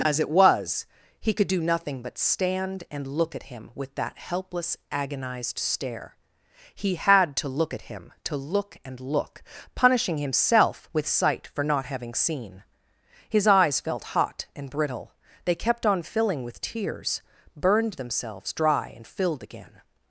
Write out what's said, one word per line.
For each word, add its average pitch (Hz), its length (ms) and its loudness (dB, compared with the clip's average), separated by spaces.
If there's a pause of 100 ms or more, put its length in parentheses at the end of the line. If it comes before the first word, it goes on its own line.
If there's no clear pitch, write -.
As 147 160 2
it 123 100 2
was 147 560 4 (340)
he 220 160 0
could 190 120 4
do 175 140 0
nothing 160 400 -2
but 117 160 -10
stand 190 720 -2
and 143 160 -6
look 143 300 -2
at 131 80 -6
him 117 320 -12
with 139 180 -8
that 123 240 -4
helpless, 180 580 -6 (140)
agonized 135 720 -6
stare. - 580 -6 (560)
He 190 220 -2
had 180 420 4
to 143 120 -4
look 139 260 0
at - 80 -12
him, 107 280 -12 (120)
to - 120 -6
look 156 480 -4
and 131 160 -12
look, 135 440 -2 (320)
punishing 247 420 4
himself 147 760 2
with 151 120 0
sight - 400 0
for - 180 -4
not 143 220 0
having 123 300 -6
seen. 110 480 -4 (640)
His 202 160 2
eyes 190 340 6
felt - 380 -6
hot - 380 0
and 135 160 -8
brittle; 135 420 -2 (320)
they 175 80 2
kept 233 320 0
on 196 160 4
filling 185 420 -2
with 120 160 -10
tears, - 640 -6 (340)
burned 208 380 2
themselves 113 580 -6
dry 143 380 2
and 117 160 -16
filled 170 380 -2
again. 104 400 -16 (280)